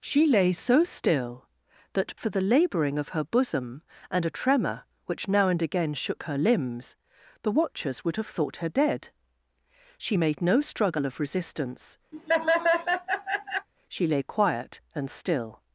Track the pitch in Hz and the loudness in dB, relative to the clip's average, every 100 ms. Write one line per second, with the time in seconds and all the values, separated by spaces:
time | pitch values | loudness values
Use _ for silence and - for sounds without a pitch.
0 | - 277 320 226 180 175 - 262 349 - | 0 2 6 6 4 2 4 4 4 0
1 | - 147 120 127 _ _ _ _ _ - | 0 0 -2 -10 _ _ _ _ _ -4
2 | - - 220 190 190 254 349 170 147 147 | -4 -4 -4 -2 4 4 4 2 0 0
3 | 143 170 147 240 254 139 123 131 _ - | -2 -4 0 0 2 -2 -4 -12 _ -20
4 | - 185 165 - 254 277 143 110 _ _ | -4 -2 -2 -2 2 2 2 -4 _ _
5 | - 180 - 202 190 175 160 180 160 147 | -8 -6 0 2 4 2 0 0 -2 -2
6 | - - - 139 180 226 127 120 - - | -4 -6 -4 0 2 2 0 -6 -12 -18
7 | _ _ - _ 214 226 339 - 143 127 | _ _ -20 _ -2 0 0 -2 -6 -2
8 | 165 160 - - 151 - 165 247 294 123 | -4 -4 -6 -2 -4 -2 -2 0 0 0
9 | - _ _ _ _ _ _ _ _ _ | -8 _ _ _ _ _ _ _ _ _
10 | - 190 160 151 175 233 294 - 202 160 | 0 2 2 2 2 2 2 0 0 0
11 | 139 - 143 185 - - 127 123 - - | -4 -2 -2 -2 -4 -4 -6 -6 -14 -16
12 | _ 311 - 320 320 330 339 339 - 359 | _ -18 -2 0 2 2 2 0 0 -4
13 | - 392 - 392 - 381 - _ _ - | -2 -6 -4 -8 -6 -8 -8 _ _ -2
14 | 165 143 - - 196 120 - - _ 156 | 0 0 -2 0 2 2 -6 -16 _ -6
15 | 135 - - 147 113 - _ | -6 -4 -2 -2 -2 -12 _